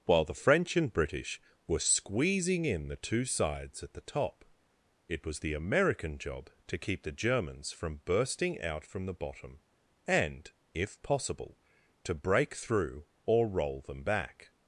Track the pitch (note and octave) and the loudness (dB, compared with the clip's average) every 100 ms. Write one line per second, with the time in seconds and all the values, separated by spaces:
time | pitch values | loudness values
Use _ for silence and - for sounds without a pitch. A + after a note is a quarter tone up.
0 | - E2 D#2+ F2 - D#3+ F3 F3 D3 F2+ | 6 4 4 2 4 6 4 2 2 2
1 | D2+ C#2 - - _ _ - D#2+ - - | 0 -2 -8 -10 _ _ -2 0 4 2
2 | - G2+ E3+ G3 F3 F3+ D#3+ F2 C#2+ C#2+ | 2 0 2 2 2 0 2 0 -2 -8
3 | - A2+ B2+ - E2+ C#2+ C#2 - - - | -2 0 0 0 0 0 -8 -12 -12 -14
4 | - - G#2+ _ - _ _ _ _ _ | -6 -2 -2 _ -20 _ _ _ _ _
5 | - E2 - D2+ D#2 D2 E2+ D#3 F#3 A#2+ | -8 -6 -6 -4 -4 -4 0 2 2 0
6 | D#2+ C#2+ C#2+ C2 - _ - F2 - F2+ | -6 -6 -8 -8 -12 _ -10 -6 -4 -4
7 | - C#2+ A2 B2+ D#2+ C2+ C#2+ - E2 D2+ | -4 -2 0 2 -2 -8 -12 -6 -6 -6
8 | - F#2+ C3 - F3+ - E2 D#2 - G2 | 0 2 2 -2 -4 -2 -4 -6 -6 -6
9 | F#2+ F2 C#2+ - B1+ C2 _ _ _ _ | -6 -6 -8 -8 -16 -18 _ _ _ _
10 | - F3+ E2 C2+ - _ _ D#2+ F#2 - | 0 2 2 -4 -16 _ _ -4 -4 -6
11 | - C#3 - D#2+ - - _ _ _ _ | -2 0 0 -6 -8 -14 _ _ _ _
12 | - D2+ F#2 G2+ D3 - - A2 D2+ C2+ | -4 -2 4 4 4 -4 0 2 2 -4
13 | - _ - A#2 A2+ F#2 D2 C2+ C#2+ C#2 | -16 _ 2 4 4 2 0 -2 -8 -6
14 | D2 G#2 C2+ - - _ | -2 -2 -2 -12 -20 _